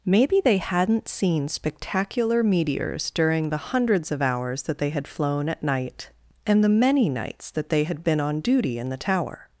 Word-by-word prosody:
Maybe 255 - +4
they 230 - +5
hadn't 190 +5 0
seen 165 -7 0
spectacular 200 - -1
meteors 170 -10 0
during 160 -1 +1
the 150 - -1
hundreds 215 - 0
of 145 -1 -3
hours 125 0 -1
that 150 0 -5
they 145 - 0
had 145 -2 -4
flown 145 -1 -2
at 165 - -4
night 135 -4 -3 0.4
and 210 0 +5
the 210 - +4
many 250 +3 +4
nights 125 -6 -6
that 155 -1 -5
they 150 -2 +3
had 165 0 -5
been 160 -3 +2
on 150 +1 -1
duty 230 - +1
in 125 +2 -5
the 130 - -5
tower. 185 +2 -3
160 Hz, 190 wpm, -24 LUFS, 145-210 Hz, 0.4 s, they